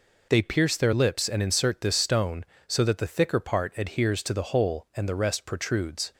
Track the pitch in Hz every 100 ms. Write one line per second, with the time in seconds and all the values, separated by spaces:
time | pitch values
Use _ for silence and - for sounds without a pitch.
0 | _ _ _ 117 - - 160 - 117 113
1 | 127 - - 107 98 - 127 110 104 -
2 | - 117 95 85 - _ _ - 117 107
3 | - - 170 135 - 101 90 - 101 -
4 | 113 104 - 98 95 127 98 80 _ -
5 | 101 92 104 - - - - 113 85 76
6 | -